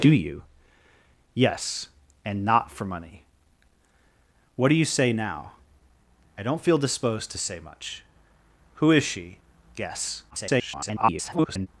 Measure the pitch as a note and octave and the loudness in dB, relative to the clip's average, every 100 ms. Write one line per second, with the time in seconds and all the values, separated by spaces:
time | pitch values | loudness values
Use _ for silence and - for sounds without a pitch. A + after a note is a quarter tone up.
0 | D3+ D3 D2+ D2 - _ _ _ _ _ | 8 6 2 -10 -16 _ _ _ _ _
1 | _ _ _ A#2+ B2 - - - - _ | _ _ _ -2 -2 -2 -10 -10 -14 _
2 | _ _ G#2+ G2+ G2+ A2+ - - G2+ F2 | _ _ -8 -4 2 2 2 -10 -8 -8
3 | E2 G2+ _ _ _ _ _ _ _ _ | -14 -20 _ _ _ _ _ _ _ _
4 | _ _ _ _ _ - C3 D#3+ D3+ - | _ _ _ _ _ 2 4 4 4 2
5 | B2+ A2+ G#2+ D2+ - - _ _ _ _ | 2 2 -2 -8 -12 -20 _ _ _ _
6 | _ _ _ - G#2 D#3+ - D#3+ C#3 - | _ _ _ -8 -4 0 2 4 2 0
7 | B2 A2 - - - F2 D#2 - - - | -2 -2 -6 -8 -6 -8 -14 -14 -14 -14
8 | _ _ _ _ _ _ _ - D#3 D#3 | _ _ _ _ _ _ _ 2 6 6
9 | - G2 F2 - _ _ _ - F2+ - | 4 -8 -12 -18 _ _ _ -10 -8 -6
10 | - - _ - G#2 - - - - G#2+ | -8 -10 _ -10 0 0 0 -10 -8 0
11 | A2 E2 - F3 D#3 G2 F#2+ - | 0 0 -4 0 0 -2 -6 -8